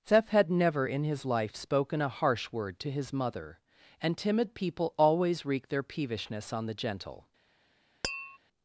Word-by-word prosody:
Seth 220 Hz, +2 st, +6 dB
had 205 Hz, -5 st, +6 dB
never 170 Hz, -7 st, +3 dB
in 140 Hz, +2 st, -2 dB
his 150 Hz, -3 st, -2 dB
life 115 Hz, -4 st, 0 dB
spoken 140 Hz, +2 st, 0 dB
a 145 Hz, -, +1 dB
harsh 125 Hz, -2 st, 0 dB
word 100 Hz, -6 st, -6 dB
to 145 Hz, -, -4 dB
his 140 Hz, -1 st, -5 dB
mother, 120 Hz, -, -4 dB, 0.4 s
and 165 Hz, +1 st, 0 dB
timid 210 Hz, +2 st, +1 dB
people 175 Hz, -3 st, -2 dB
always 160 Hz, +1 st, +5 dB
wreak 135 Hz, -2 st, -2 dB
their 140 Hz, -1 st, -1 dB
peevishness 115 Hz, -, -6 dB
on 115 Hz, -1 st, -3 dB
the 110 Hz, 0 st, -5 dB
gentle. 105 Hz, -2 st, -6 dB
140 Hz, 160 wpm, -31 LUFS, 120-170 Hz, 0.4 s, Seth